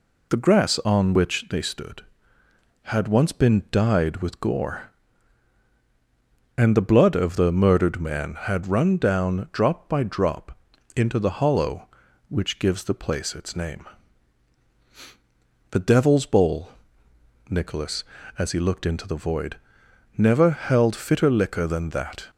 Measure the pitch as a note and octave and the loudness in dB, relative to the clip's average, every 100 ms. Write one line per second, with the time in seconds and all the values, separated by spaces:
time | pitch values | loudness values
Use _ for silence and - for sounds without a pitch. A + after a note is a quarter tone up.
0 | _ _ _ A#2+ C#3+ G#3 F#2+ - G#2+ G#2 | _ _ _ 0 4 4 4 -2 2 2
1 | F#2+ F#2 F2 - - F2 - - - - | 4 2 2 -2 -6 -6 -6 -10 -14 -16
2 | - _ _ _ _ _ _ _ - A2+ | -20 _ _ _ _ _ _ _ -6 -4
3 | G#2 A2 E3 - B2+ G#2+ - G2+ A2+ G2 | 2 2 2 2 4 4 2 0 2 2
4 | D#2+ D#2+ F2 - - C2 - - - _ | 0 -2 -8 -4 -4 -2 -4 -8 -16 _
5 | _ _ _ _ _ _ _ _ _ _ | _ _ _ _ _ _ _ _ _ _
6 | _ _ _ _ _ - A2+ A2 G2 A2+ | _ _ _ _ _ 0 2 2 4 4
7 | F#3+ F2+ F2 F2+ F2 F2+ G2 F2+ F2+ F2+ | 4 2 -2 2 2 4 4 4 2 -2
8 | D#2+ D2 D2+ D#2 - F#2+ F#2 G2+ F3 F#3 | -6 -6 -8 -10 -6 -6 -2 0 0 0
9 | G#2 F#2+ F#2 F#2 - - A2+ E3+ _ D3 | 0 0 -2 -4 -6 0 0 -2 _ -4
10 | A2 - F2+ C#2+ - - _ _ _ - | -4 -2 -2 -2 -14 -20 _ _ _ -2
11 | A#2 A#2 G2+ - D3 B2 D2 D#2 - _ | -2 0 -2 0 0 0 -2 -6 -16 _
12 | _ _ _ C3 F#2 - G2 F2+ - G2 | _ _ _ -4 -4 -2 -2 -2 -4 -6
13 | - D2 - - - F2 E2 - - - | -4 -6 -6 -12 -12 -8 -8 -10 -18 -20
14 | _ _ _ _ _ _ _ _ _ - | _ _ _ _ _ _ _ _ _ -20
15 | - _ _ _ _ _ _ G2 F2+ A#2+ | -20 _ _ _ _ _ _ -4 2 4
16 | C#3+ C#3+ - G#2+ E2+ D#2 - - _ _ | 6 2 4 4 4 0 -8 -20 _ _
17 | _ _ _ _ _ F2+ E2 D#2+ D2 - | _ _ _ _ _ -4 -4 -8 -8 -10
18 | - - - - F2 E2+ F2+ F#2 F2 E2 | -12 -20 -18 -6 -4 -2 -2 -2 -4 -6
19 | - D#2 E2+ D#2+ D2 - _ _ _ _ | -6 -6 -4 -6 -6 -12 _ _ _ _
20 | _ - A2 A#2+ E3+ D3+ - B2+ A#2 - | _ 0 2 4 4 2 0 4 4 0
21 | - D#3 D3+ A#2+ F#2 - E2+ E2 E2 C2+ | -2 2 2 2 0 -2 -2 -2 -4 -6
22 | C2+ - - | -8 -12 -18